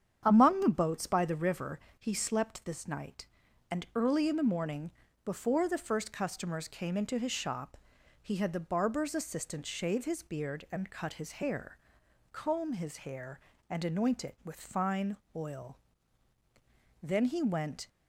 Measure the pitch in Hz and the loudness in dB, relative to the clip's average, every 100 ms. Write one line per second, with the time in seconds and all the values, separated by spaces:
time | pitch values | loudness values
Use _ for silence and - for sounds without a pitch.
0 | _ _ 220 214 269 381 381 170 165 120 | _ _ 8 10 10 8 2 4 0 0
1 | - 190 170 156 175 175 135 143 - _ | 0 2 2 0 0 -2 -6 -8 -14 _
2 | - 202 - 220 220 - - 156 - 143 | -4 -2 0 0 -2 -6 -10 -8 -6 -6
3 | 143 - - _ _ _ _ 175 - 233 | -8 -14 -20 _ _ _ _ -6 -2 2
4 | 240 294 302 311 262 170 160 147 160 - | 4 4 2 4 2 2 -2 -4 -8 -12
5 | _ _ - 185 233 285 349 349 - 220 | _ _ -8 -2 2 2 2 0 0 -2
6 | - - 190 - 175 160 - - 175 190 | -2 -4 -4 -4 -4 -4 -8 -6 -2 -2
7 | 208 247 240 - - 127 131 - - _ | -2 -2 -2 -4 -4 -4 -8 -16 -20 _
8 | - _ - 190 196 175 165 175 208 262 | -20 _ -4 0 0 -2 0 2 2 2
9 | 302 320 - 160 - 151 - - 175 220 | -2 -2 -4 -8 -6 -8 -8 -4 0 0
10 | 269 330 - 151 147 147 - 180 190 - | -2 -6 -6 -6 -4 -6 -6 -6 -6 -6
11 | 160 - - - 285 175 - - _ _ | -8 -6 -10 -4 -4 -4 -8 -18 _ _
12 | _ _ _ - - 330 320 208 160 - | _ _ _ -6 -2 0 0 -4 -6 -8
13 | 147 131 127 135 - _ _ 170 170 165 | -10 -10 -10 -14 -20 _ _ -2 0 2
14 | 240 240 - - 170 - - 190 190 190 | 2 2 -4 -10 -14 -14 -6 0 0 0
15 | 202 202 _ 165 151 135 123 135 _ _ | -2 -4 _ -8 -6 -8 -12 -18 _ _
16 | _ _ _ _ _ _ _ _ _ _ | _ _ _ _ _ _ _ _ _ _
17 | 156 196 247 339 262 170 151 - - _ | 0 2 2 2 2 2 -2 -6 -14 _